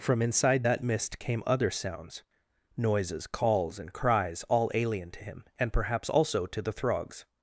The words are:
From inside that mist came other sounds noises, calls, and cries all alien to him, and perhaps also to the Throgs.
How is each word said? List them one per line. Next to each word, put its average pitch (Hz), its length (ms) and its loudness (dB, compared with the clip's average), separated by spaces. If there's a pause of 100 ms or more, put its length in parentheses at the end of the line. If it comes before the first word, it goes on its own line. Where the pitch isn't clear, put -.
From 117 220 2
inside 127 420 2
that 120 180 2
mist 117 380 -2
came 117 260 -2
other 127 260 2
sounds 82 520 -8 (540)
noises, 101 500 0
calls, 98 540 0
and 80 120 -10
cries 101 520 0
all 117 280 2
alien 110 380 0
to - 80 -14
him, 104 240 -12 (160)
and 120 140 0
perhaps 113 360 0
also 113 380 2
to 101 160 -6
the 107 80 -2
Throgs. 101 540 -4 (180)